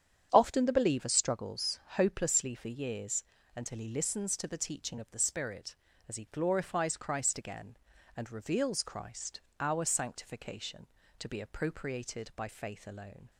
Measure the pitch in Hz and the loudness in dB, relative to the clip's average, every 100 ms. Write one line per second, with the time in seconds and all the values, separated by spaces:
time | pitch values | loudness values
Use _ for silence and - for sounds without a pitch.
0 | _ _ _ 202 233 262 254 254 226 131 | _ _ _ 8 10 4 4 6 4 2
1 | - - - 117 104 107 - - - - | 2 2 2 -2 -4 -4 -4 -4 -4 4
2 | 196 - 165 - 135 120 117 123 135 104 | 4 4 2 2 2 -6 -6 -4 -4 -4
3 | 104 - - _ _ - 120 113 113 117 | -2 -4 -6 _ _ -8 -6 -6 -4 -2
4 | 160 214 202 - 170 170 - 156 - 233 | 0 -2 -2 -2 -4 -4 -4 -4 -6 -8
5 | 220 113 - 175 127 98 - - _ _ | -10 0 0 0 -4 -4 -12 -16 _ _
6 | - 117 107 151 170 190 180 175 165 - | -12 -10 -6 2 4 4 2 2 2 0
7 | - 139 127 - - 107 104 - _ - | -4 0 0 -2 -6 -10 -12 -18 _ -20
8 | - - 113 113 - 196 277 202 - - | -14 -8 -6 -6 0 2 2 0 -4 -6
9 | 117 - - - _ _ 143 160 165 - | -10 -10 -10 -12 _ _ 0 2 2 0
10 | 123 - - - - 107 - - - _ | 0 -6 -12 -10 -8 -8 -8 -10 -20 _
11 | - - - 113 101 - 156 - 143 127 | -20 -12 -6 -6 -6 -2 -2 -2 -4 -4
12 | 123 117 110 - 110 - 110 104 - 101 | -6 -8 -8 -6 -8 -6 -8 -8 -12 -10
13 | 101 - 107 | -12 -14 -18